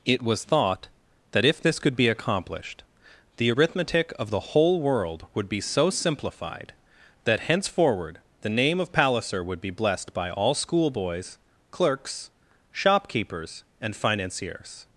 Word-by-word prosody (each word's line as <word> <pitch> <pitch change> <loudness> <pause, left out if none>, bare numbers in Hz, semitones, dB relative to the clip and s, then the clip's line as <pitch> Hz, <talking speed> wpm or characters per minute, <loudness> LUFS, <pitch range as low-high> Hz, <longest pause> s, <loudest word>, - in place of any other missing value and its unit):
It 125 0 +3
was 115 -5 0
thought - - +1 0.4
that - - +3
if 155 - +5
this 160 -1 +2
could 150 -5 +1
be 125 -1 +5
accomplished, 110 -5 -3 0.5
the 120 0 +3
arithmetic 165 +4 +2
of 115 -4 -5
the - - -1
whole 165 +3 +3
world 85 - -1
would 105 -3 -4
be 105 -2 -3
so 145 - +2
simplified 170 -6 -4 0.5
that - - +3
henceforward 155 - +1 0.2
the 110 - -3
name 140 +11 +3
of 180 - -4
Palliser 125 - +2
would 90 -1 -7
be 95 - -6
blessed 90 - -2
by 90 -1 -3
all 100 +9 +1
schoolboys, 105 - -2 0.3
clerks, - - -2 0.4
shopkeepers, 120 - 0 0.2
and 110 -1 -5
financiers. 95 -4 -4
120 Hz, 140 wpm, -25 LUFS, 95-160 Hz, 0.5 s, if